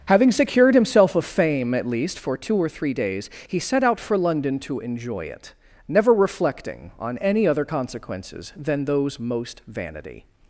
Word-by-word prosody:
Having 195 +7 +6
secured 255 +1 +5
himself 215 -6 +5
a 170 - +3
fame, 145 -9 0
at 125 - -2
least, 120 +9 -4
for 130 -3 -4
two 215 +10 -3
or 175 -5 +1
three 150 -2 -5
days, 100 -3 -4 0.2
he 180 - -3
set 265 +9 0
out 235 -4 +3
for 210 - -1
London 150 -7 -1
to 135 - -7
enjoy 120 0 -7
it; - - -14 0.4
never 220 +4 +5
reflecting 185 - -2
on 120 +2 -6
any 205 +2 +1
other 150 -1 +1
consequences 115 -10 -8
than 145 -1 -3
those 140 0 -2
most 120 0 -6
vanity. - - -12
150 Hz, 170 wpm, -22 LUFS, 125-200 Hz, 0.4 s, Having